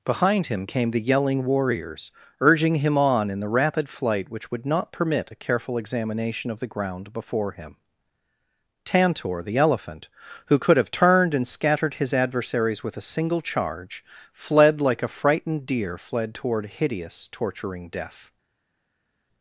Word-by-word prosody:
Behind 190 -1 +2
him 100 -5 -4
came 120 +2 -1
the 120 - 0
yelling 135 +2 +1
warriors, 130 -2 -1 0.3
urging 160 +3 +5
him 150 -1 +1
on 125 -7 +3
in 100 0 -6
the 105 - -5
rapid 145 +6 +1
flight 110 -8 -3
which 110 -1 -10
would 120 0 -7
not 160 +6 -1
permit 160 -4 -2
a - - -16
careful 120 0 -3
examination 115 +1 -4
of 110 -2 -7
the 125 - -6
ground 100 -2 -8
before 105 -2 -4
him. - - -16 1.1
Tantor, 170 - +1
the 105 +7 -5
elephant, 125 - +1 0.4
who 145 - +5
could 170 +4 +5
have - - +2
turned 180 -2 +5
and 125 -3 +1
scattered 150 +1 +3
his 140 -2 0
adversaries 120 -4 0
with 110 - -7
a - - -8
single 165 +9 +2
charge, - - -5 0.3
fled 150 0 +5
like 130 -4 +1
a - - 0
frightened 150 -1 -1
deer 100 -10 -3
fled 110 +3 -6
toward 115 -3 -4
hideous, 100 - -3
torturing 90 -3 -7
death. - - -11
125 Hz, 155 wpm, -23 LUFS, 110-150 Hz, 1.1 s, urging